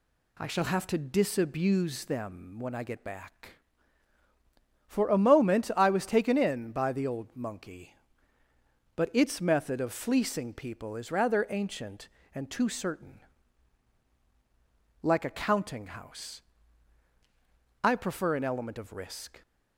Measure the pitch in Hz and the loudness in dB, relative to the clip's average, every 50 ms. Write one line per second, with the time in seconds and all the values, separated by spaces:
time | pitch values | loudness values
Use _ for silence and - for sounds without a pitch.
0 | _ _ _ _ _ _ _ - - - - 175 165 123 180 185 - - 185 165 | _ _ _ _ _ _ _ -10 -8 -4 -2 -2 0 0 0 -2 0 0 -2 -2
1 | 143 131 135 196 202 - - 202 175 151 - 151 175 196 196 190 180 160 139 117 | -2 0 2 2 2 2 2 0 0 0 0 0 2 4 4 4 2 0 -4 -8
2 | - - 147 120 107 98 92 90 90 90 95 110 123 127 123 123 120 113 113 110 | -6 -4 -4 -4 -4 -8 -10 -12 -14 -14 -10 -8 -8 -6 -6 -6 -6 -8 -8 -8
3 | _ - 98 95 90 - _ _ - - - _ _ _ _ _ _ _ _ _ | _ -12 -10 -10 -14 -18 _ _ -20 -20 -20 _ _ _ _ _ _ _ _ _
4 | _ _ _ _ _ _ _ _ _ _ _ _ _ _ _ _ _ _ - 208 | _ _ _ _ _ _ _ _ _ _ _ _ _ _ _ _ _ _ 0 0
5 | 208 - 202 196 202 240 285 311 247 180 185 233 226 - - - 190 196 196 190 | 2 4 4 4 8 8 8 8 8 6 4 4 2 0 2 4 4 6 4 2
6 | - - - 226 233 247 247 294 262 170 135 120 117 113 113 139 131 131 127 135 | 0 2 2 2 4 4 4 4 4 2 0 -2 -6 -6 -2 -2 0 0 0 0
7 | 135 135 120 113 110 110 _ 123 120 113 104 95 - 104 92 90 87 - _ _ | -2 -2 -4 -4 -8 -10 _ -8 -8 -8 -8 -10 -14 -16 -16 -16 -18 -20 _ _
8 | _ _ _ _ _ _ _ _ _ _ _ _ _ _ _ _ _ _ _ - | _ _ _ _ _ _ _ _ _ _ _ _ _ _ _ _ _ _ _ -2
9 | 165 - - 240 294 - - - 180 175 160 143 - - 131 123 131 117 - - | -2 2 4 4 4 4 2 -2 2 4 4 4 4 -2 -2 -2 -2 -4 -6 -6
10 | - 233 254 262 233 - - 160 127 117 107 - - 123 113 - 117 107 107 117 | -2 2 2 2 2 2 -4 -6 -6 -6 -10 -8 -8 -10 -8 -8 -8 -8 -8 -8
11 | 120 - 160 185 226 247 220 208 214 214 202 - 202 190 - - 120 101 98 101 | -6 -2 0 2 2 4 2 2 0 0 -2 -4 -4 -4 -6 -8 -10 -10 -10 -14
12 | - - _ _ _ _ _ 139 139 135 - - 247 226 - - - 180 156 - | -18 -20 _ _ _ _ _ -8 -8 -6 -2 0 0 0 0 -2 -4 -4 -6 -6
13 | - 95 95 101 - _ _ _ _ _ _ _ _ _ _ _ _ _ _ _ | -12 -20 -20 -20 -20 _ _ _ _ _ _ _ _ _ _ _ _ _ _ _
14 | _ _ _ _ _ _ _ _ _ _ _ _ _ _ _ _ _ _ _ _ | _ _ _ _ _ _ _ _ _ _ _ _ _ _ _ _ _ _ _ _
15 | - 156 165 165 - 135 - - - - 208 202 196 - 143 110 104 95 92 101 | 2 2 2 2 0 -6 -8 -6 0 2 2 0 0 -6 -10 -12 -12 -12 -14 -16
16 | 92 92 - - - - - - _ _ _ _ _ _ _ _ _ _ _ _ | -16 -16 -16 -14 -14 -14 -14 -18 _ _ _ _ _ _ _ _ _ _ _ _
17 | _ _ _ _ _ _ _ _ _ _ _ _ _ _ _ _ - 220 254 240 | _ _ _ _ _ _ _ _ _ _ _ _ _ _ _ _ 0 0 0 2
18 | - 190 - - - 170 156 139 131 131 127 123 120 117 104 117 104 - 101 98 | -2 -6 -4 -2 0 0 0 0 0 -2 -2 -4 -6 -8 -8 -10 -12 -10 -10 -12
19 | 92 - - - - - - - _ _ _ _ _ _ _ | -10 -10 -12 -14 -14 -16 -18 -20 _ _ _ _ _ _ _